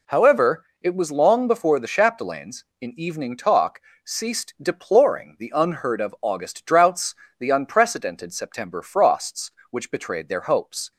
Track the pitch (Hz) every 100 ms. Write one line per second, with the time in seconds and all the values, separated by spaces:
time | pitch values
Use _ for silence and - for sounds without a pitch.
0 | _ 143 254 240 123 160 _ _ 180 180
1 | 160 143 160 240 247 226 160 143 113 -
2 | 226 226 92 78 80 - _ _ 120 139
3 | 170 160 127 123 208 151 82 - _ _
4 | - - 226 220 - _ 147 175 - 208
5 | 285 80 73 76 113 147 170 160 131 110
6 | 104 - 110 95 90 - - 165 175 180
7 | - - - _ 127 139 135 214 226 -
8 | 95 87 87 - 98 - 95 87 - 190
9 | 160 80 - - - _ _ 120 - 127
10 | - 87 76 92 - 131 - - -